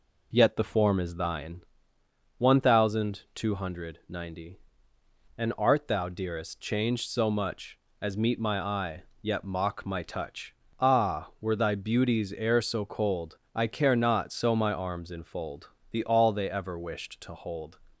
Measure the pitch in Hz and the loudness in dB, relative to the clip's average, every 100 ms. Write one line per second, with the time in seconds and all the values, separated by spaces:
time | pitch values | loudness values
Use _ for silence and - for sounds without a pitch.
0 | _ _ _ 113 113 - 107 113 104 95 | _ _ _ 6 6 4 0 4 4 4
1 | 87 85 85 80 78 87 _ _ _ _ | 0 -2 -4 -4 -8 -12 _ _ _ _
2 | _ _ _ _ 127 135 127 113 110 110 | _ _ _ _ 4 6 6 6 4 2
3 | 107 101 _ - 110 98 95 87 82 78 | -2 -6 _ -4 -2 -2 -4 -6 -10 -12
4 | - 87 85 82 82 98 - _ _ _ | -12 -10 -8 -10 -14 -18 -20 _ _ _
5 | _ _ _ - 113 - 107 147 - 101 | _ _ _ -4 -4 2 4 2 2 -2
6 | 90 90 92 82 82 - - 107 113 123 | -2 -4 -4 -4 -8 -12 -4 -2 0 -2
7 | - - 110 104 95 - - - _ _ | -2 0 0 2 -2 -6 -16 -20 _ _
8 | 104 98 113 120 110 101 92 101 90 78 | -6 0 0 0 -2 -2 -2 -4 -4 -8
9 | - _ 107 101 95 92 101 - 98 95 | -16 _ -4 -4 -2 -2 -2 -2 -6 -6
10 | 87 101 82 - - _ _ _ 131 127 | -6 -8 -8 -12 -18 _ _ _ 4 4
11 | 101 78 85 _ 110 104 110 101 98 120 | 2 -2 -8 _ -2 0 0 0 0 2
12 | 123 113 98 - 110 120 - 110 104 - | 2 0 -2 -4 0 2 0 -4 -4 -2
13 | 107 92 82 - _ 113 117 - 143 120 | 0 0 -4 -14 _ -4 -4 2 2 4
14 | 117 110 - - 120 113 107 82 92 87 | 4 2 -2 -2 0 2 2 0 -4 -6
15 | 85 85 80 90 78 71 - _ _ 113 | -8 -12 -8 -6 -6 -8 -16 _ _ -6
16 | - 113 113 101 98 98 92 85 85 76 | 2 6 6 4 -2 -4 -6 -8 -8 -8
17 | - - - 82 90 85 78 - - _ | -12 -14 -14 -12 -8 -8 -10 -16 -20 _